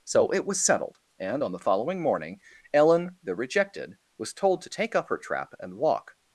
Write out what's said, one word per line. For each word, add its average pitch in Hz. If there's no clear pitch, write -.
So -
it 190
was 190
settled, -
and 110
on 101
the 90
following 139
morning 92
Ellen, 170
the 90
rejected, 131
was -
told 185
to -
take 214
up 165
her -
trap -
and 92
walk. 139